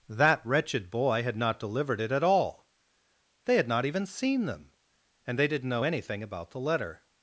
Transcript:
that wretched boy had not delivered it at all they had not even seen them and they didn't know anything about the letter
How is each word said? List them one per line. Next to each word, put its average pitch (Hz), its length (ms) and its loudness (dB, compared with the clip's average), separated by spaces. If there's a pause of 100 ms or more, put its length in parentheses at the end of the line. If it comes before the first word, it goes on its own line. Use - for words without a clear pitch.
that 139 380 4
wretched 120 440 0
boy 117 340 0
had 120 120 -2
not 113 240 0
delivered 117 420 -2
it 110 100 -2
at 139 120 0
all 170 460 2 (760)
they 247 100 2
had 165 120 2
not 117 180 0
even 180 200 -2
seen 254 400 -2
them 76 280 -8 (520)
and 120 120 -2
they 143 100 4
didn't 139 220 -2
know 123 160 0
anything 117 400 -4
about 95 280 -10
the 135 80 -10
letter 127 440 -4 (200)